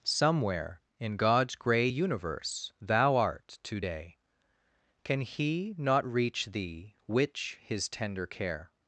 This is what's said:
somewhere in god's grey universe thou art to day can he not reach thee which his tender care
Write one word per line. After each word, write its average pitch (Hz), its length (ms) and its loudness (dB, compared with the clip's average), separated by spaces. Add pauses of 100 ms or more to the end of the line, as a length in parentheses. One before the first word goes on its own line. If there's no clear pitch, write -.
somewhere 104 760 0 (180)
in 107 180 -4
god's 120 380 4
grey 120 320 2
universe 127 960 -2
thou 117 360 4
art - 480 0
to 104 160 -6
day 85 400 -6 (880)
can 139 180 0
he 160 560 -2
not 135 280 2
reach 120 420 0
thee 92 480 -6 (100)
which - 560 0
his 104 260 -4
tender 98 380 -4
care 85 440 -6 (180)